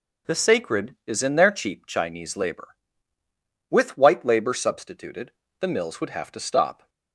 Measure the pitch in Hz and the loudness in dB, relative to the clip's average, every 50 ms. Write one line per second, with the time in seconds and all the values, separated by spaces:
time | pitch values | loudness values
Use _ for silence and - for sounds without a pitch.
0 | _ _ _ _ _ - 160 - - - 226 233 233 - 113 101 98 - - _ | _ _ _ _ _ -6 -4 0 4 4 4 4 2 -2 -2 -2 -2 -4 -14 _
1 | _ - 113 98 135 135 143 156 180 208 202 - - 104 80 - _ - - 101 | _ -6 -4 -2 -2 0 4 6 4 4 4 -2 -6 -6 -8 -8 _ -6 -4 -4
2 | 85 85 85 85 85 82 - 101 95 87 78 - - - - _ _ _ _ _ | -4 -4 -6 -12 -12 -10 -6 -4 -4 -4 -4 -8 -16 -20 -20 _ _ _ _ _
3 | _ _ _ _ _ _ _ _ _ _ _ _ _ _ 160 226 262 262 - 147 | _ _ _ _ _ _ _ _ _ _ _ _ _ _ 2 2 2 0 2 6
4 | 131 147 185 180 - 127 113 113 104 123 123 - - 110 104 - - - 90 - | 6 6 6 6 2 2 2 2 2 -2 -4 -2 -2 -4 -4 -4 -14 -16 -16 -14
5 | - 76 - 92 123 - _ _ _ _ _ _ - 190 165 98 87 82 - - | -14 -12 -12 -12 -14 -14 _ _ _ _ _ _ -6 -4 -2 -4 -4 -6 -6 -8
6 | - - - 85 80 - - - - - - - 78 64 - _ _ _ _ _ | -8 -6 -6 -10 -10 -8 -12 -12 -10 0 0 0 0 0 -4 _ _ _ _ _
7 | _ _ | _ _